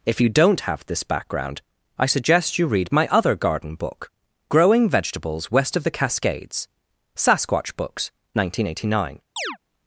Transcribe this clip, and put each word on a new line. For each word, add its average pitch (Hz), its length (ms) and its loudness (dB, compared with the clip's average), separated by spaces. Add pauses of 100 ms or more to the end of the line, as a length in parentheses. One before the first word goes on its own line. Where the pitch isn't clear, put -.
If - 160 -2
you 120 100 4
don't 165 320 4
have - 240 -6
this - 180 -4
background 71 580 -6 (380)
I 131 80 2
suggest 160 500 0
you 175 80 2
read 101 260 0
my 151 180 2
other 170 260 2
garden 80 400 -2
book, - 340 -8 (400)
Growing 202 400 6
Vegetables 82 640 -2
West 131 260 2
of 147 80 -4
the 156 80 -2
Cascades, - 800 -4 (480)
(Sasquatch - 580 0
Books, - 360 -6 (220)
nineteen 101 340 0
eighty 104 260 -4
nine). 80 260 -4 (680)